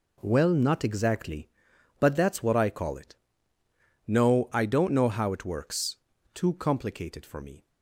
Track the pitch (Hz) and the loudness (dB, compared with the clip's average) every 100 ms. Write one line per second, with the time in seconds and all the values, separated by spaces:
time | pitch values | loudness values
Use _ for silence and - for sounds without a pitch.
0 | _ _ 104 123 170 165 127 160 120 107 | _ _ 0 2 4 4 2 2 -2 0
1 | 113 107 - 76 - _ _ _ _ _ | 0 0 -6 -10 -12 _ _ _ _ _
2 | 143 143 190 - 117 113 107 - 82 67 | 2 4 0 0 0 2 0 -2 -8 -8
3 | - - _ _ _ _ _ _ _ _ | -14 -20 _ _ _ _ _ _ _ _
4 | - 110 120 123 120 117 110 131 190 135 | 0 4 4 4 0 -2 0 2 2 2
5 | 123 104 104 92 95 78 - - - - | 2 0 -2 -4 -6 -8 -8 -8 -8 -10
6 | _ _ _ - 180 - 156 139 110 - | _ _ _ -2 -2 0 -2 -2 -4 -8
7 | 82 82 - 76 69 71 _ _ | -12 -12 -14 -14 -14 -18 _ _